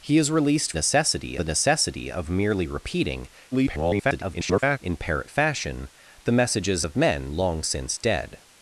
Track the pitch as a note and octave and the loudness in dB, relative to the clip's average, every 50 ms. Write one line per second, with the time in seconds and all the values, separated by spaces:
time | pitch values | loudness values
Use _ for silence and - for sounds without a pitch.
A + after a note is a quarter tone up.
0 | - - C#3+ D#3+ D#3 C#3+ D#3 D#3+ D3 C#3+ D3 D#3 - - - D#2 - - - C#3+ | 0 4 4 4 4 4 2 2 4 4 2 2 0 -2 -2 -2 0 2 2 2
1 | D#3 - - - - B1 B1+ C#2 E2+ D#2 D2+ - - C3+ D3+ - - - - - | 2 2 -2 -2 -4 -6 -4 -4 -2 0 0 2 2 2 2 2 0 -2 -2 -6
2 | B1 C2 A#1+ F2+ E2 D#2 F2+ F#2 G2+ G#2 G#2+ F#2+ F2 C#2 C#2+ C#2+ - - - F3+ | -8 -6 -6 -6 -4 -2 0 0 2 2 2 0 0 -2 -4 -8 -8 -4 -2 -2
3 | - E2 C2+ B1+ B1+ - - - - - B2+ C3 C3 C3+ - C#2+ D#2 E2+ G2+ G2+ | -2 -2 -2 -6 -10 -14 -18 -20 -10 -2 2 2 2 2 0 0 0 2 0 2
4 | - C#3 C3+ B2 - F#2+ D#2+ E2+ E2+ - F2+ G#2 - C#3 C#3+ C3 - F2+ E2+ - | 2 0 -2 0 -4 -6 -4 -4 0 0 2 2 2 2 0 0 -2 -4 -4 -4
5 | - F2+ D#2 C#2 - - - - D3 D#3 C#3+ - - D2+ C2 B1+ C2+ - - - | -2 -4 -2 -4 -4 -4 -2 0 0 0 0 -2 -6 -6 -6 -8 -10 -12 -14 -20
6 | - - - - - - A#2+ B2 B2 A#2 - A2 F2 G2 F#2+ E2+ E2+ E2 - B2 | -20 -20 -20 -6 0 2 4 4 2 2 0 -2 0 0 0 0 0 -2 0 2
7 | D#3+ D#3 F2+ C#2 C2 C2+ D2 E2 F#2 F2+ E2 D#2+ D#2 - - D2+ C2 B1+ - - | 2 2 2 0 -4 -4 -2 0 0 0 0 -2 -4 -4 -4 -4 -4 -6 -8 -2
8 | - A#2 G2+ C#2 - - - - - - - - | 0 0 0 0 -2 -8 -12 -20 -20 -20 -20 -20